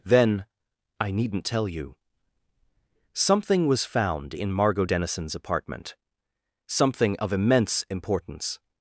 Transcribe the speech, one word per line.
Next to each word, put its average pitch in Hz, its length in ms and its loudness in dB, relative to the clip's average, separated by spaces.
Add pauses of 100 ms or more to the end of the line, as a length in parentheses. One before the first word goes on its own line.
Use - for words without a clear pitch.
Then 107 420 4 (540)
I 104 120 -2
needn't 101 340 -2
tell 110 220 -2
you. 76 280 -8 (1160)
Something 196 540 2
was 135 180 2
found 80 480 -2
in 98 180 -4
Margot 98 340 2
Dennison's 87 520 -4
apartment. - 600 -8 (720)
Something 123 540 0
of 104 100 -2
immense 107 580 2
importance. 87 720 -6 (220)